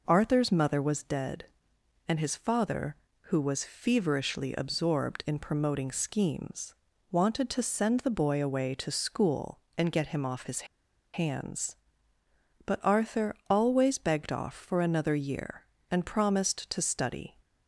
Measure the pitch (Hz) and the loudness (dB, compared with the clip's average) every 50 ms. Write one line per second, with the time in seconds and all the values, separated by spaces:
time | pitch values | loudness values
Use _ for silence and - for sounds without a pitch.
0 | _ - 170 190 226 - 262 254 240 - 196 165 151 143 147 143 139 147 151 147 | _ 4 4 4 6 6 4 4 4 4 4 4 4 4 2 2 2 2 0 0
1 | - _ 151 135 135 127 - 165 - _ _ _ _ _ _ _ _ _ _ _ | -2 _ -4 -4 -4 -4 -6 -10 -12 _ _ _ _ _ _ _ _ _ _ _
2 | _ - 170 156 160 143 - - _ - 233 240 214 - - - - 147 147 _ | _ -2 0 0 0 -2 -4 -4 _ 0 0 0 0 0 -2 -4 -4 -6 -6 _
3 | _ _ _ _ _ - - 160 139 139 139 - - - - - - - 247 247 | _ _ _ _ _ -2 0 0 0 0 -2 -4 -6 -10 -14 -4 0 2 2 2
4 | 185 156 143 139 135 - - - 139 131 - - 135 135 - - 165 170 160 143 | 2 2 0 0 0 -4 -4 -4 -6 -4 -4 -6 -6 -4 -2 -2 0 2 2 2
5 | 127 123 - - - - 151 143 - - 151 147 147 147 143 139 135 131 - - | 0 -2 -6 -6 -4 -4 -4 -4 -2 -2 -2 0 0 0 0 -2 -4 -4 -4 -6
6 | - - - 208 202 165 131 - - - - - - - - _ _ _ _ _ | -6 -2 0 0 2 2 0 -4 -8 -10 -10 -12 -14 -14 -16 _ _ _ _ _
7 | _ _ 185 175 185 220 220 - 269 254 - 254 233 - - - 202 220 240 254 | _ _ 0 2 2 2 2 0 -4 -2 -2 -4 -2 -2 0 0 2 2 2 2
8 | - 269 214 - 151 147 143 147 143 139 135 135 131 131 135 - - 143 - - | 0 0 0 2 2 2 2 0 0 0 0 -2 -2 -2 -4 -6 -6 -6 -4 -4
9 | - - _ - 214 165 139 120 - - - _ _ _ _ - 170 170 - 165 | -6 -4 _ 2 2 4 2 0 -4 -8 -12 _ _ _ _ 0 0 2 2 0
10 | 147 - - 147 139 131 127 127 - - 123 - - - _ _ _ _ _ _ | -2 0 -2 -2 -2 -2 -4 -6 -8 -8 -8 -8 -10 -12 _ _ _ _ _ _
11 | _ _ - - 170 156 131 - - - - - - - - _ _ _ _ _ | _ _ -4 -2 -2 -2 -2 -4 -6 -8 -8 -8 -8 -8 -10 _ _ _ _ _
12 | _ _ _ _ _ _ _ _ _ _ _ _ - - 196 - - 202 202 220 | _ _ _ _ _ _ _ _ _ _ _ _ -4 -4 -4 0 2 4 4 4
13 | 226 - - 233 214 208 - _ _ _ 196 208 226 247 254 262 262 269 269 - | 2 0 -2 -2 -2 -2 -4 _ _ _ 4 4 4 4 4 4 4 4 2 0
14 | _ 170 156 156 156 - 135 - - - - - - - 190 175 175 170 165 160 | _ 2 0 2 0 -4 -4 -4 -4 -8 -10 -14 -6 -2 0 2 2 4 2 2
15 | 156 156 151 147 139 139 131 - - - - - _ _ _ _ _ _ 180 180 | 2 2 0 0 0 -2 -4 -4 -6 -10 -12 -14 _ _ _ _ _ _ -2 -2
16 | 170 - - 214 208 208 196 196 190 - - - - _ - - - - - - | -2 0 0 2 2 4 4 2 2 0 -2 -4 -6 _ -4 -2 -2 -2 -2 -2
17 | 131 120 - - - - _ _ _ _ _ _ _ | -2 -4 -4 -8 -12 -14 _ _ _ _ _ _ _